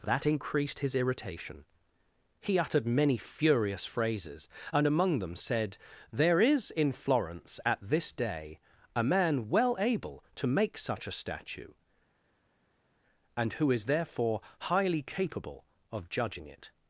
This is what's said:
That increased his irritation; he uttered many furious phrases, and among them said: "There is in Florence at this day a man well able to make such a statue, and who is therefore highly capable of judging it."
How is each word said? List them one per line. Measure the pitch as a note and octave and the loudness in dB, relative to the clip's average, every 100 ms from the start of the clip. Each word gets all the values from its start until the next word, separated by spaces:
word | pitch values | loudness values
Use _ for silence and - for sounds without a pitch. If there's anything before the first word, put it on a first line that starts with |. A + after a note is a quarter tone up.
That | G2+ C3 | 0 0
increased | D#3 D3+ - D3 C#3+ - | 2 0 0 -2 -2 -2
his | C#3 | -2
irritation; | B2+ B2+ B2+ G2+ E2+ - D2 - _ _ _ _ _ _ _ | 0 0 -2 -6 -10 -10 -14 -16 _ _ _ _ _ _ _
he | - F3+ | 0 0
uttered | D#3 D3+ A#2 | 4 2 4
many | B2 D3 A#2+ | 4 4 2
furious | - - D#3 C3+ G#2 G2 | -2 0 4 4 2 -2
phrases, | - - A2+ G#2+ D#2 D2+ - - - | -4 -2 -2 -2 -6 -12 -14 -14 -2
and | D3 D3 | 2 4
among | D3+ F#3+ C#3 | 2 2 2
them | F2+ | -2
said: | E2+ - A#2+ G#2+ - - - - | -4 -2 0 -2 -6 -20 -20 -10
"There | A#2+ E3 E3+ | 0 4 6
is | A#3+ D4 - | 4 4 0
in | - D3 | 0 0
Florence | - - B2+ E2+ E2+ - - | 0 2 2 2 -6 -8 -4
at | A#2+ A2+ | 0 -2
this | G2+ D#3 - | 0 0 0
day | - A#2 D#2+ D#2 D#2 _ _ _ | -2 -2 -2 -8 -14 _ _ _
a | A#2 | 0
man | A#2 F#3+ E3+ C#3 G#2+ | 2 4 2 0 2
well | F3+ B3 G3+ | 2 2 2
able | G#3+ A#3 D#2 C#2 _ | 0 0 -4 -12 _
to | - B2+ | -4 0
make | C#3+ G#3+ - | 2 0 -2
such | - G#2+ - | -4 -4 -4
a | |
statue, | - - D#2 - - A#1+ - _ _ _ _ _ _ _ _ _ _ _ _ _ _ _ | -6 -4 -8 -8 -12 -12 -18 _ _ _ _ _ _ _ _ _ _ _ _ _ _ _
and | - A#2 | -2 -2
who | - D3+ | 2 2
is | A#2+ | 2
therefore | G#2 D3+ E3 - A#2 G#2+ - - | 2 0 0 -2 0 0 -6 -12
highly | - F3+ G3 D#3+ | 0 2 2 0
capable | C#3 - F#3 G3+ C#3+ C#2 _ _ _ | -4 -4 -2 -2 -8 -12 _ _ _
of | A2+ E2+ | -10 -4
judging | - A2+ - D2 | -2 -2 -4 -14
it." | C#2 - _ | -16 -20 _